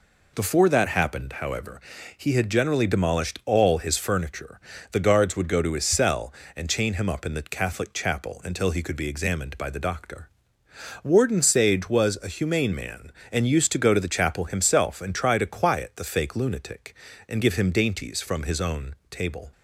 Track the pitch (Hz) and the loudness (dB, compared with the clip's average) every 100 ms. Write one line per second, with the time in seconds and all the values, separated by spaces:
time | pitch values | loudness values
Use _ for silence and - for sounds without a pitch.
0 | _ _ _ - 110 160 185 135 98 95 | _ _ _ -6 0 4 6 4 2 2
1 | 80 65 65 - 71 62 62 62 - - | 0 -2 -8 -8 -6 -6 -8 -16 -18 -18
2 | - - 143 127 110 113 143 143 110 101 | -18 -6 0 2 2 2 2 2 2 4
3 | 87 82 80 - - 110 101 80 80 - | 4 2 -2 -6 2 6 6 4 0 -4
4 | - 98 80 - - - - - - 107 | 0 -2 -2 -10 -16 -20 -20 -20 -4 0
5 | 101 104 101 101 85 90 82 78 - - | 4 6 4 0 0 0 0 -2 -2 2
6 | 117 62 57 - - - 82 - 110 95 | 2 0 -6 -14 -16 -10 -4 -2 -2 0
7 | 101 69 - 78 - - 92 - - - | -2 -2 -4 -6 -8 -4 -4 -2 -6 -4
8 | 98 76 - - 87 87 95 82 82 76 | -4 -4 -6 -10 -8 -2 0 0 -4 -4
9 | 73 73 92 82 67 - 71 73 90 85 | -4 -4 -4 -4 -6 -8 -8 -4 -6 -6
10 | - - - _ _ _ _ - - - | -12 -16 -18 _ _ _ _ -18 -16 -12
11 | 135 185 247 202 - 127 110 95 92 117 | 4 6 6 2 4 4 4 2 2 2
12 | 107 101 - - 156 165 123 76 60 58 | 2 0 -10 -6 -2 0 0 -2 -8 -14
13 | 64 - - 120 120 156 151 147 120 101 | -18 -20 -4 0 2 4 2 2 4 4
14 | 92 - 85 - 82 98 - 156 82 - | 2 0 0 -2 -4 0 2 2 2 -4
15 | 95 92 127 113 101 - 175 90 58 - | -6 -2 0 2 0 0 0 0 -4 -10
16 | - 92 73 110 131 85 - - - - | -4 -2 -2 -2 -4 -4 -8 -16 -16 -20
17 | - - - 113 117 98 95 98 110 92 | -20 -20 -6 0 2 2 2 2 0 -2
18 | 62 - - 82 73 80 87 76 67 - | -8 -10 -6 -6 -2 -2 -2 -4 -8 -14
19 | _ - 90 67 - _ | _ -6 -6 -6 -16 _